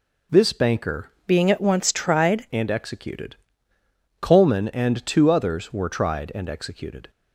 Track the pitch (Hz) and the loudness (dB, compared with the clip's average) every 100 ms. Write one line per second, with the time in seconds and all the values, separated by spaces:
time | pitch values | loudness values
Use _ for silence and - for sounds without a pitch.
0 | _ _ _ 170 220 - 120 113 - 78 | _ _ _ 4 4 0 0 0 -4 -8
1 | - _ - 180 180 208 202 185 - - | -12 _ 0 2 2 2 0 0 -2 -4
2 | - 156 165 214 - 113 110 110 - - | 0 2 2 0 -4 -6 -4 -4 -8 -12
3 | - - - - _ _ _ _ _ _ | -12 -12 -14 -16 _ _ _ _ _ _
4 | _ _ - 180 180 98 104 120 123 120 | _ _ 4 6 6 2 -2 -2 -2 -2
5 | - 160 151 165 95 80 - 104 87 - | 0 4 4 4 0 -6 -8 -6 -6 -2
6 | 90 76 76 98 95 76 - - 76 71 | -4 -4 -8 -10 -10 -10 -12 -12 -14 -14
7 | - _ _ | -20 _ _